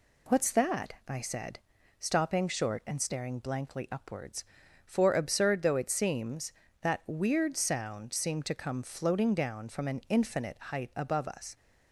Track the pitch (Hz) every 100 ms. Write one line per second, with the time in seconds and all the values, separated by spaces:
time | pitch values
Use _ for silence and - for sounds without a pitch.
0 | _ _ - 262 - - 294 226 - -
1 | - 131 - 117 117 - _ _ _ _
2 | - 165 160 185 180 - 127 107 - 143
3 | - 131 123 123 131 135 139 135 - 127
4 | - 101 87 - - - - - - -
5 | 190 - 147 - 202 202 165 139 123 -
6 | 202 135 113 151 - _ _ _ 170 160
7 | - 156 208 302 320 269 - 131 107 104
8 | 113 - 165 156 - 151 151 127 123 -
9 | 165 185 226 180 131 110 113 - 139 135
10 | - 220 220 143 117 - - 139 123 -
11 | 139 156 131 - - - _ _ _